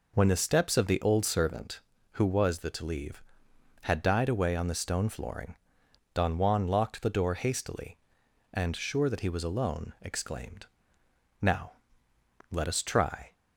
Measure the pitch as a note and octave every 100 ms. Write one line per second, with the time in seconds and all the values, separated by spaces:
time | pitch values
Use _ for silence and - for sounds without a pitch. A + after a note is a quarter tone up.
0 | _ - G2 F#2 - D#3 F3 - G2 F#2+
1 | G#2+ G#2+ - F2+ D#2+ A#1+ A1 - _ _
2 | _ - G2+ G2 G2 D#2+ D#2+ - D#2+ D#2
3 | D2 - - - _ - _ - - D#2+
4 | F#2 G#2 C3 A2 F2 E2+ F2 E2+ - F2+
5 | A2 - - - - - _ _ _ _
6 | _ - E2+ E2 G2 G#2 F2+ G2+ A2 -
7 | A2+ G2+ F2+ F2+ B2+ C3 - - - -
8 | _ _ _ _ _ G2+ F2 E2+ - C#3
9 | C#3+ G#2+ F#2+ E2+ E2 G#2 A#2 D#2 E2+ -
10 | - - - C2+ - F#2 - _ _ _
11 | _ _ _ _ G2+ F2+ - - _ _
12 | _ _ _ _ - E2+ - - - A#2
13 | E2 - - _ _